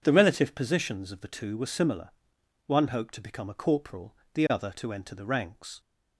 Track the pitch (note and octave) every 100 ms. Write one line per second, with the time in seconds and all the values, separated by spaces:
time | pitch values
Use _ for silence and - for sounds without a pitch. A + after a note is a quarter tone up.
0 | - D#3+ G3+ - C#3 - A#2 E3+ - G2+
1 | F#2+ G2 - - G#2+ G#2+ B2 - E3+ F#2
2 | E2 _ _ _ _ _ - C#3+ D3+ B2
3 | A#2 - G#2 - G2+ - - D3 - F#2
4 | F#2+ _ _ - D#3 B2 G2+ - A#2 G2+
5 | F#2+ G2 G2+ C3 E2+ - - - _ _
6 | _